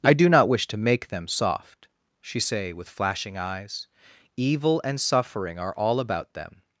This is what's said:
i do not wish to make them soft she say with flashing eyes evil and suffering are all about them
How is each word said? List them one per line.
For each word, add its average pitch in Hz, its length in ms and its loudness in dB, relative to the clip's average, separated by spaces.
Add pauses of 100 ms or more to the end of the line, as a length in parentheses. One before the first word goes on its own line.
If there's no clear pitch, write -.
i 139 100 6
do 165 160 6
not 139 200 6
wish 123 180 0
to 107 100 -8
make 120 320 0
them 87 180 -8
soft - 600 -4 (340)
she - 180 -8
say 98 340 -4
with 87 160 -12
flashing 98 480 -4
eyes 95 500 -8 (480)
evil 147 480 2
and 135 160 -4
suffering 98 600 -2
are 90 160 -4
all 113 240 0
about 104 340 -6
them - 280 -14 (180)